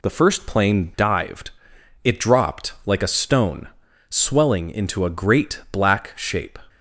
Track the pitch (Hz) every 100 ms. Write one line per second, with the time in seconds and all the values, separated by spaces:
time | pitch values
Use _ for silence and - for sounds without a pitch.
0 | 190 - 175 - - 113 101 104 85 -
1 | 104 92 - - - - - - _ -
2 | 127 - 110 123 80 - - - - 98
3 | 95 - - 135 98 76 - - _ _
4 | _ - - 139 151 98 85 107 98 -
5 | 90 85 98 135 - - - 98 98 101
6 | - - - 90 73 - - _